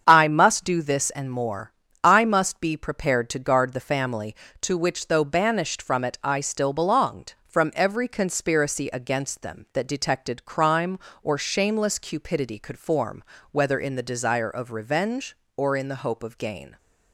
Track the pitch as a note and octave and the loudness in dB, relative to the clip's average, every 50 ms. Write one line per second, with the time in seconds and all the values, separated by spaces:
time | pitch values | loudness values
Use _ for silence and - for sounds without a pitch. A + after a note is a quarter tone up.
0 | _ - D#3+ D#3+ D#3 D#3 D3+ D#3 F3+ A3 - - - - F3 E3+ D3+ C#3+ C#3+ C#3 | _ 10 8 8 8 6 6 6 6 6 6 2 -2 -2 -2 -2 0 0 -2 0
1 | - - - C#3 C3+ C3 B2+ B2 A#2+ A2+ G2+ G2 A2 - _ _ _ _ _ _ | -2 -4 -6 -6 -8 -6 -6 -4 -4 -4 -6 -8 -10 -14 _ _ _ _ _ _
2 | - E3+ F#3+ G#3+ A#3 A3+ G#3 F#3+ F#3 - - _ - D#3+ D#3 D3 - - C#3+ - | 6 6 8 8 6 4 2 2 2 0 -4 _ -4 -4 -4 -4 -6 -8 -8 -2
3 | - D3+ B2+ A#2+ A#2 - - C3 C3 - C3 B2+ B2+ B2+ B2+ B2+ - - D3 C#3 | 0 2 2 2 0 -2 -6 -6 0 2 4 4 2 2 -4 -10 -4 -2 -2 -2
4 | C3 B2+ A#2+ A2 G#2+ G#2+ - - - - _ - - - F#3 E3+ E3 F3 E3+ - | 0 -2 -4 -6 -8 -8 -12 -16 -20 -20 _ -10 -4 -2 0 0 0 -2 -2 -4
5 | - - E3 D#3 D3+ C#3+ C#3+ E3+ G3 A3+ A3+ G3+ D#3+ - - - - - C3+ B2+ | -4 0 2 2 2 2 0 0 2 2 0 0 -2 -4 -6 -10 -4 -2 -2 0
6 | B2 B2 - - - C#3 C#3+ C#3 C#3+ - - - C#3+ C#3 C#3 D#3 E3 F#3 A3 C4+ | 0 -4 -6 -4 -4 -2 -2 -2 -4 -6 -4 -2 -2 -2 0 0 0 2 2 2
7 | A3 B2 G#2+ F#2 - - - _ _ _ - E3+ D#3+ D#3 - - F#3 G3 G3+ A#3 | 0 0 -4 -12 -18 -20 -20 _ _ _ 0 0 0 0 2 0 0 2 2 -2
8 | B3 A#3+ - - G3 F3+ - - - F3 D#3+ D#3 D3 C#3+ - - C#3+ - - B2+ | -4 -4 -2 -2 -2 -2 -2 -4 -2 0 2 2 2 0 -2 -6 -6 -6 -6 -8
9 | B2 - C3+ C3+ C#3 - - - - F2+ D#2+ - - _ _ C3 A#2+ C3 D3 C3+ | -4 -2 -2 -2 -2 -6 -8 -10 -12 -12 -12 -14 -20 _ _ -4 -4 -2 -6 -4
10 | - D#3+ C3+ - _ - A#2+ - _ - - - D#3+ D#3 D#3+ E3 E3+ F#3 F#3 F#3 | -2 -2 -2 -2 _ -8 -8 -8 _ -8 0 2 2 4 4 2 0 -4 -8 -10
11 | - - - _ _ D3+ D3 C#3+ - - - G3+ G3 G#3 G#3+ A3 G#3+ G#3 - - | -14 -20 -20 _ _ -4 -4 -2 -4 -4 -2 0 0 0 0 0 -2 -2 -4 -6
12 | - - - D3 _ - F3 D3+ C3+ A2+ A2 G2+ - - - - - - D#3+ D3 | -8 -8 -10 -8 _ -4 -4 -4 -4 -6 -8 -14 -12 -16 -16 -12 -2 -2 0 0
13 | A#2 G#2 - G#2+ - _ - - - _ - C#3+ C#3+ C3 C3+ - - C#3 C3+ B2+ | 0 -4 -6 -14 -20 _ -20 -20 -20 _ 0 0 2 2 0 0 0 -4 -4 -6
14 | A#2+ B2 B2 A#2+ B2 A#2 A#2+ A#2+ A2+ G#2 - B2 B2 A#2+ A2+ A2 G#2+ A#2 D3 D#3+ | -6 -6 -6 -2 0 0 2 2 0 -2 -4 -6 -8 -6 -8 -10 -4 -2 -2 0
15 | G3 A3 A#3+ C4 - - - _ _ _ _ - C#3 C#3 C#3 C3+ C3+ C#3 C3+ B2 | 0 -2 -4 -6 -8 -10 -16 _ _ _ _ -2 0 0 0 -2 -2 -6 -8 -4
16 | C3+ B2 A2+ _ A#2+ A2+ A2+ _ B2 G#2+ G2+ E2+ C#2 - - _ _ _ _ _ | -4 -4 -4 _ -8 -12 -8 _ -8 -8 -8 -10 -14 -18 -20 _ _ _ _ _
17 | _ _ | _ _